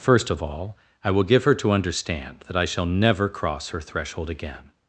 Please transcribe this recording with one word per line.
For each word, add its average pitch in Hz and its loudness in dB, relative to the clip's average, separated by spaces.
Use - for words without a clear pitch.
First 123 4
of 80 -2
all, 80 -10
I 101 0
will 98 4
give 113 4
her 147 4
to 113 0
understand 87 -2
that 90 -4
I 87 2
shall 87 -4
never 98 2
cross 76 -6
her 82 -8
threshold 80 -8
again." 78 -12